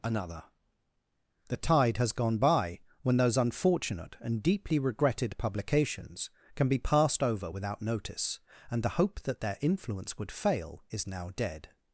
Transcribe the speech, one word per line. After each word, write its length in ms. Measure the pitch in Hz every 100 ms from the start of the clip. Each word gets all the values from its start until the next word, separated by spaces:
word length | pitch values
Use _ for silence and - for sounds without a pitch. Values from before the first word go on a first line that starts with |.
Another: 400 | 117 113 87 82 - _ _ _ _ _ _ _ _ _ -
"The 80 | 123
tide 400 | - 156 123 113
has 160 | 120
gone 240 | - 117 110
by, 440 | 135 160 87 87 - _
when 140 | 127 127
those 200 | 123 117
unfortunate 800 | 120 - 185 175 - 87 85 -
and 220 | 120 113
deeply 360 | 123 202 - 151
regretted 580 | 135 113 143 - 113 -
publications 920 | 110 104 - 147 151 - - 85 - _ _
can 140 | - 131
be 100 | 131
passed 440 | - 151 156 -
over 280 | 127 107 87
without 320 | 95 101 101
notice, 580 | 107 113 - - - - _ - -
and 120 | 117
the 140 | 110 -
hope 240 | 196 -
that 200 | - -
their 160 | 107 98
influence 560 | 147 190 - 98 - -
would 140 | 104
fail 520 | - 208 127 78 76 _
is 160 | - 98
now 240 | 95 87
dead." 440 | 92 107 78 - _ _